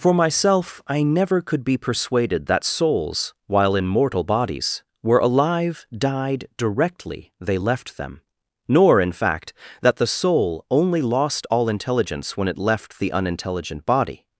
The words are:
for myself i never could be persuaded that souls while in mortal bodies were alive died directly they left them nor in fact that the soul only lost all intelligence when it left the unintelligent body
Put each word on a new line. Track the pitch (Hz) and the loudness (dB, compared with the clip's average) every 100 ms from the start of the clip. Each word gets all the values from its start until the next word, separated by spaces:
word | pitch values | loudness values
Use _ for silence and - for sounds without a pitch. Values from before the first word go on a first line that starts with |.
for | 180 | 4
myself | 180 160 - 202 190 175 - - | 2 2 2 2 2 -2 -14 -4
i | 147 | 0
never | 147 160 190 185 | 2 2 2 0
could | 170 156 | 0 -4
be | 123 131 | -2 -2
persuaded | - 117 - 123 120 85 73 | -2 -4 0 0 0 -2 0
that | 92 | -2
souls | - - 165 117 78 80 - _ | -2 -2 0 0 -2 -6 -8 _
while | - 101 98 | 0 2 4
in | 98 | 2
mortal | 92 104 139 95 | 0 0 0 0
bodies | 85 110 120 71 - - _ _ | -2 -2 -2 -4 -6 -8 _ _
were | 113 120 | 2 4
alive | 127 127 151 170 170 160 - | 4 2 2 0 -4 -6 -14
died | 107 135 135 135 135 - - | -4 -2 -2 -4 -4 -6 -4
directly | 113 101 170 - - 78 - _ | -4 0 -2 -4 -12 -12 -14 _
they | 92 95 | -2 0
left | 98 127 - - | 0 -2 -6 -12
them | 67 71 _ _ _ _ - | -12 -12 _ _ _ _ 2
nor | 139 190 113 | 4 6 6
in | 90 | 2
fact | 87 101 80 - _ - - | 0 -2 -2 -8 _ -20 0
that | 123 - | 0 2
the | 120 | -2
soul | - 185 160 95 80 _ | 0 2 2 2 -2 _
only | 135 180 170 | 2 2 0
lost | 123 123 147 - - | 0 0 0 -4 -2
all | 117 113 | 0 2
intelligence | 104 - 123 110 71 71 - | -2 0 0 0 -4 -8 -4
when | 95 | -2
it | - | 0
left | 101 110 - - | 0 -2 -4 -6
the | 101 | -2
unintelligent | 95 92 87 95 90 80 76 - | 0 -2 -2 -4 -6 -6 -6 0
body | 131 90 67 _ | 0 0 -6 _